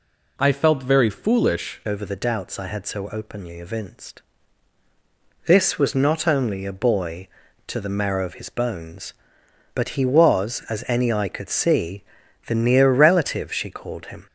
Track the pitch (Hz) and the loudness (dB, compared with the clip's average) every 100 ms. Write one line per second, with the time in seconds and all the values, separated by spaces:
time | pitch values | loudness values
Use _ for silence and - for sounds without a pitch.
0 | _ _ _ - 139 139 160 139 131 135 | _ _ _ -2 0 4 2 2 4 4
1 | 117 - 214 240 120 87 - - 110 101 | 4 2 0 4 2 0 -6 -8 -6 -4
2 | 95 95 120 113 90 - 95 104 - 107 | -4 -2 0 -2 -4 -8 -6 -6 -6 -8
3 | 98 107 - 104 87 85 90 113 95 - | -6 -8 -8 -12 -10 -10 -6 -6 -6 -12
4 | - - _ _ _ _ _ _ _ _ | -20 -20 _ _ _ _ _ _ _ _
5 | _ _ _ _ - 185 - - 139 135 | _ _ _ _ 2 4 4 -2 0 2
6 | 143 160 - 139 120 98 98 98 123 104 | 0 0 0 0 0 -4 -6 -2 0 0
7 | 87 85 95 _ _ _ - 117 98 101 | -2 -8 -14 _ _ _ -10 -6 -4 -2
8 | 101 95 92 - - - 120 92 82 92 | 0 -2 -2 -6 -10 -4 -4 -4 -10 -14
9 | - _ _ _ _ _ _ - 120 - | -16 _ _ _ _ _ _ -4 -4 0
10 | 131 143 165 98 107 - - 110 - 120 | 2 6 6 4 -2 -8 -6 -6 -2 0
11 | 123 107 101 - 98 - 170 143 85 98 | 0 0 -2 -6 -8 -2 2 2 0 -8
12 | _ - _ _ - 113 120 127 135 127 | _ -20 _ _ -4 0 4 4 4 6
13 | 156 185 - 104 78 - 98 - 90 85 | 6 4 0 -6 -6 -8 -8 -10 -10 -10
14 | - 95 98 | -10 -16 -16